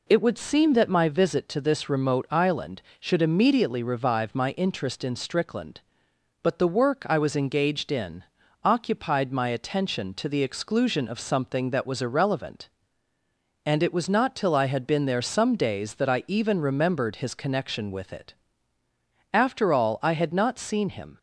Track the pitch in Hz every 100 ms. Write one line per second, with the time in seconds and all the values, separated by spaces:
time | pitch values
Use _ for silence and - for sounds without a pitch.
0 | _ 208 233 226 - 294 311 233 214 180
1 | 165 143 190 143 - 151 143 151 - 135
2 | 135 127 - 156 185 143 78 92 _ _
3 | - 175 160 170 254 277 151 123 117 120
4 | 127 113 110 131 131 - 185 - 131 -
5 | 131 120 - 170 165 107 78 - _ _
6 | _ _ _ _ 170 - 180 190 277 269
7 | - 156 147 147 139 147 143 147 - 139
8 | 92 82 - _ _ _ 185 233 - 208
9 | - 139 135 135 123 117 - 196 190 -
10 | 95 95 151 143 135 - - 220 247 151
11 | 123 120 - 135 127 135 127 127 127 127
12 | 123 139 202 170 78 - - _ _ _
13 | _ _ _ _ _ _ 151 151 165 175
14 | 175 208 262 - 196 143 135 156 127 147
15 | 139 123 - - 240 233 123 101 104 -
16 | 131 127 - 208 220 196 143 135 170 160
17 | 113 - 123 - 139 131 - - 104 95
18 | 90 - - _ _ _ _ _ _ _
19 | _ _ _ 202 254 - 196 139 110 110
20 | 156 160 165 175 240 247 - 214 202 -
21 | 76 69